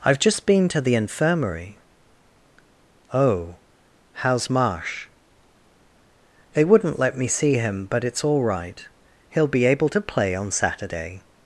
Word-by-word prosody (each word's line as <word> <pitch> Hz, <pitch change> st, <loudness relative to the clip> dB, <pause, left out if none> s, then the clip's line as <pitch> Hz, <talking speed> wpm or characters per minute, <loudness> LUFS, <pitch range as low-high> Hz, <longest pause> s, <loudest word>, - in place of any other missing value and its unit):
"I've 135 Hz, 0 st, +3 dB
just 215 Hz, +3 st, +2 dB
been 195 Hz, -2 st, +5 dB
to 155 Hz, -3 st, -1 dB
the 125 Hz, -2 st, +2 dB
Infirmary." 105 Hz, -, -2 dB, 1.4 s
"Oh. 95 Hz, -11 st, 0 dB, 0.6 s
How's 125 Hz, -1 st, -1 dB
Marsh?" 125 Hz, -8 st, -2 dB, 1.5 s
"They 150 Hz, -, +4 dB
wouldn't 205 Hz, -2 st, +4 dB
let 130 Hz, 0 st, 0 dB
me 130 Hz, -1 st, -2 dB
see 145 Hz, +3 st, +2 dB
him, 100 Hz, -5 st, -3 dB
but 120 Hz, +4 st, -2 dB
it's 125 Hz, +4 st, -3 dB
all 150 Hz, -3 st, +2 dB
right. 90 Hz, -6 st, -5 dB, 0.4 s
He'll 155 Hz, -2 st, +2 dB
be 130 Hz, -3 st, +1 dB
able 140 Hz, +4 st, +3 dB
to 205 Hz, -, 0 dB
play 100 Hz, -, -2 dB
on 100 Hz, +1 st, -6 dB
Saturday." 85 Hz, +1 st, -3 dB
125 Hz, 135 wpm, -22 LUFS, 100-150 Hz, 1.5 s, been